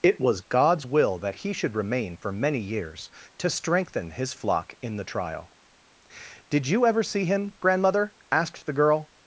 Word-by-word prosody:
It - - +6
was 90 - +2
God's 145 - +3
will 125 - +2
that 100 -1 -4
he 200 - -5
should 115 - -3
remain 105 -4 -2
for 100 +3 -6
many 135 +6 0
years 100 -6 -7 0.3
to - - 0
strengthen 170 - -1
his 130 +9 -4
flock - - -2
in 115 -4 -6
the 100 - -6
trial." - - -7 1.0
"Did 145 -3 +1
you 230 +9 +4
ever 225 -1 +4
see 200 -3 -1
him, 200 +2 0
grandmother?" 190 +3 +3
asked 160 0 0
the 150 - -4
girl. 150 +1 +3
150 Hz, 175 wpm, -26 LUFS, -, 1.0 s, It